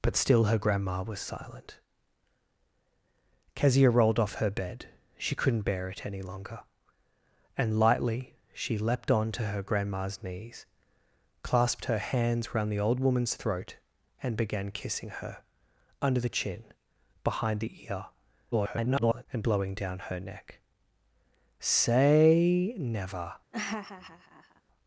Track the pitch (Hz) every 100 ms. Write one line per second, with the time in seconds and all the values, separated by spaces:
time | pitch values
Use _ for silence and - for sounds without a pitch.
0 | 120 - - 120 107 110 110 101 98 92
1 | 101 104 - - - 120 - - _ _
2 | _ _ _ _ _ _ _ _ _ _
3 | _ _ _ _ _ - 143 127 131 117
4 | 110 110 104 - 107 101 90 117 - _
5 | _ _ - - - 117 104 95 92 95
6 | - 98 95 95 98 113 - _ _ _
7 | _ _ _ _ _ - 113 107 110 127
8 | 127 117 127 _ _ - - 107 110 123
9 | - 110 110 107 107 101 95 104 101 95
10 | 95 - 95 92 113 - - _ _ _
11 | _ _ _ _ - 123 120 - - 110
12 | - 127 120 120 113 113 107 104 104 127
13 | 131 123 120 - 113 92 95 - _ _
14 | _ _ 131 110 110 101 98 - 113 -
15 | 110 - 101 107 _ _ _ _ _ _
16 | 139 127 120 - 104 92 - - _ _
17 | _ _ - - 113 107 110 - - 95
18 | - _ _ _ _ 117 101 117 117 135
19 | 113 117 - 120 110 104 98 95 95 90
20 | - 90 95 95 - - _ _ _ _
21 | _ _ _ _ _ _ - - - 120
22 | 139 156 160 165 175 180 185 247 123 110
23 | 92 92 85 - _ 226 - 214 196 190
24 | 180 175 _ - _ _ _ _